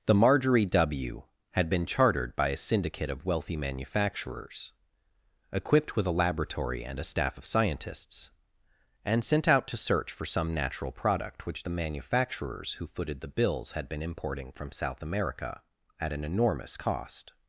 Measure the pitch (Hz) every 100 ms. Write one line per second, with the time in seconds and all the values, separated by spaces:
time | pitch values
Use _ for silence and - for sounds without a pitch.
0 | - 101 117 139 127 123 98 92 78 71
1 | 62 55 - _ _ - 82 87 87 -
2 | 127 78 62 - 71 69 - 107 80 -
3 | 71 67 87 82 - 80 69 65 67 104
4 | 101 - - - - - - _ _ _
5 | _ _ _ _ _ 95 - 147 151 -
6 | 90 85 87 82 76 - 64 62 60 67
7 | - - 69 - - 110 107 76 - 90
8 | - - - _ _ _ _ _ _ _
9 | - 117 - 156 160 135 - 120 - 87
10 | - - 78 - 82 80 67 - 67 -
11 | 110 95 104 - - 78 - 87 80 73
12 | - 123 127 - 67 50 - - 82 -
13 | 76 71 71 - 113 69 57 80 69 76
14 | 82 85 73 69 65 - 71 - 71 65
15 | 80 98 80 - 71 - _ _ _ _
16 | 78 73 76 95 117 73 - - 117 71
17 | - - - _